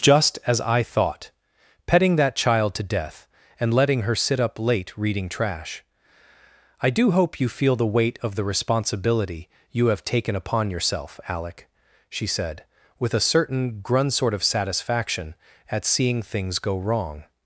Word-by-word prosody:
Just 145 +2 +7
as 120 -1 +3
I 120 0 +2
thought! - - -2 0.6
petting 180 +1 +5
that 140 -5 +3
child 110 -4 +2
to 105 - -4
death 95 -5 -5 0.3
and 120 -1 0
letting 135 +1 +4
her 115 +3 -1
sit 135 +4 +1
up 120 -2 -1
late 110 -4 -1
reading 105 -3 -2
trash. 95 -6 -5 1.0
I 125 - +3
do 230 - +3
hope 180 -2 +2
you 130 - +1
feel 135 +3 +1
the 120 -1 0
weight 115 +2 +1
of 115 -4 -3
the 105 - -3
responsibility 100 -3 -1 0.2
you 120 -1 +2
have 100 - -7
taken 115 -3 -1
upon 105 +2 -2
yourself, 85 -2 -2
Alec," 85 -1 -8 0.4
she - - -5
said, - - -3 0.3
with 120 - -3
a 110 -2 +3
certain 130 -8 +1
grun 130 +7 +1
sort 125 -3 +1
of 100 -3 -4
satisfaction 95 -3 -1 0.3
at - - -4
seeing 125 -3 +2
things 95 -3 -3
go 95 -1 -3
wrong. 95 -7 -3
115 Hz, 160 wpm, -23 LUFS, 100-125 Hz, 1.0 s, Just